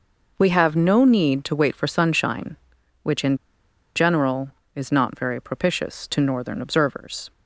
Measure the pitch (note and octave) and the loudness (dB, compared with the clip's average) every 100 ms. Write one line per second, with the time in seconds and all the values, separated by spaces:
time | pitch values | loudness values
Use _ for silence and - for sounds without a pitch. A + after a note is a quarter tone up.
0 | _ _ _ - F#3+ F3 E3 D#3+ F3 G#3+ | _ _ _ 0 2 4 2 2 4 4
1 | C4+ A3+ D3+ C3+ - D3 C#3+ - C3+ - | 6 4 2 0 -2 0 0 0 -4 0
2 | E3 D#3 - A2+ - - _ _ _ _ | 0 0 -4 -6 -10 -16 _ _ _ _
3 | D#3 D3 C3+ C3+ _ _ _ _ _ - | -6 -2 -2 -2 _ _ _ _ _ 0
4 | E3+ E3 C3+ C3 C3+ _ _ C#3+ C3 C#3+ | 2 2 0 -2 -8 _ _ -12 -2 0
5 | B2 - B2+ B2 - C#3+ F3+ - - - | 0 -4 -6 -6 -10 -4 -2 -2 -8 -10
6 | - - C#3 B2+ A#2+ - C3 D#3+ C#3+ - | -6 -2 -2 -2 -6 -8 -2 0 0 -2
7 | - - - _ | -14 -16 -16 _